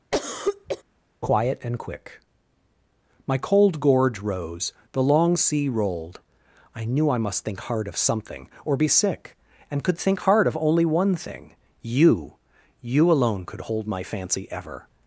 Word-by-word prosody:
Quiet 115 +5 +1
and 120 0 -5
quick - - -12 1.1
My 135 - 0
cold 200 0 +3
gorge 130 -6 +3
rose; 90 -4 -5 0.2
the 135 - -2
long 165 +5 +4
sea 150 -3 +2
rolled; 90 -8 -3 0.6
I 115 - -7
knew 145 +6 +1
I 125 - +1
must 105 -4 -2
think 100 -3 -6
hard 110 -3 -4
of - - -10
something, 110 -1 -1 0.2
or 145 - +1
be 155 +2 +2
sick; 200 +1 +2 0.3
And 140 -1 -4
could 180 -2 +1
think 195 +1 0
hard 205 +2 +4
of - - -3
only 160 +2 +3
one 180 +4 +2
thing 165 - -11 0.3
YOU! 115 - +3 0.5
You, 145 +8 +3
alone 120 - +2
could - - -11
hold 110 -1 -5
my 95 -4 -4
fancy 95 -3 -4
ever! - - -10
130 Hz, 150 wpm, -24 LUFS, 110-160 Hz, 1.1 s, long